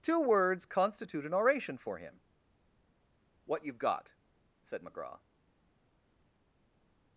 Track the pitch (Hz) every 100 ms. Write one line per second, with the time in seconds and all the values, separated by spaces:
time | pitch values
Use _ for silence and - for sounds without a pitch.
0 | - 330 277 208 185 185 - 196 202 -
1 | 196 151 147 185 233 285 - 131 113 87
2 | 82 - _ _ _ _ _ _ _ _
3 | _ _ _ _ - 156 151 117 123 95
4 | - _ _ _ _ _ - 101 87 -
5 | 65 - _ _ _ _ _ _ _ _
6 | _ _ _ _ _ _ _ _ _ _
7 | _